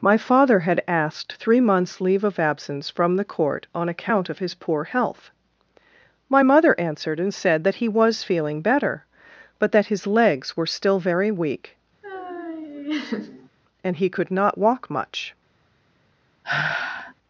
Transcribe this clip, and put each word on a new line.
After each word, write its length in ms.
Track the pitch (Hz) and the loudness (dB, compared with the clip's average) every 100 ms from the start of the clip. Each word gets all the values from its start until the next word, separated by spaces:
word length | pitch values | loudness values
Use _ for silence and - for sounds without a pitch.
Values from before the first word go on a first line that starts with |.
(My 140 | 196 220 | 4 2
father 440 | - 254 277 196 | 4 4 6 4
had 220 | 165 170 - | 2 0 0
asked 460 | 170 156 - - | 0 -2 -6 -16
three 260 | - - 240 | -8 2 4
months 420 | 240 185 180 - | 4 2 0 -2
leave 220 | 185 190 | 0 2
of 160 | 208 180 | 0 0
absence 500 | 156 147 - 143 - | 0 -2 -6 -10 -8
from 280 | - 175 185 | -2 0 0
the 80 | |
Court 420 | 202 - 147 135 - | -2 -2 -2 -2 -8
on 120 | 175 175 | -6 -4
account 420 | 170 - 220 185 | -4 -2 0 0
of 100 | 151 | -6
his 160 | 180 | -8
poor 300 | - - 151 | -8 -4 -4
health.) 460 | 160 254 220 - - _ _ _ _ _ _ _ _ _ _ | -2 -2 -2 -6 -20 _ _ _ _ _ _ _ _ _ _
My 120 | 269 | 4
mother 400 | 262 294 320 - | 6 6 6 2
answered 380 | 170 151 165 156 | -2 -2 -4 -2
and 160 | 196 | -4
said 300 | - 190 160 | 0 0 2
that 180 | 175 196 | 2 0
he 60 | 233 | -2
was 340 | 214 226 220 | 2 2 2
feeling 400 | - 175 151 151 | -2 -2 -2 -2
better, 440 | 180 277 180 123 _ _ - - - _ | 0 2 0 -4 _ _ -20 -20 -20 _
but 140 | 214 | 2
that 160 | 214 202 | 2 2
his 180 | 202 202 | -4 0
legs 500 | 220 226 139 - - | 4 4 2 -4 -6
were 120 | 160 | -4
still 320 | - 196 196 | -2 0 0
very 320 | 175 175 208 | 0 0 0
weak, 440 | 190 160 120 - _ _ _ 403 381 359 349 339 320 311 285 285 302 - 208 - - - _ _ _ | -2 -4 -4 -10 _ _ _ -16 -14 -12 -12 -12 -12 -14 -12 -6 -6 -6 -8 -8 -18 -20 _ _ _
and 120 | 185 | -6
he 140 | 165 185 | -2 -2
could 220 | 190 170 | -2 -2
not 260 | 185 208 - | 0 0 2
walk 320 | 208 254 - | 0 0 -4
much. 460 | 143 - - - _ _ _ _ _ _ _ _ _ _ _ - - - - - - - - | -6 -6 -10 -12 _ _ _ _ _ _ _ _ _ _ _ -6 -4 -4 -4 -8 -10 -16 -20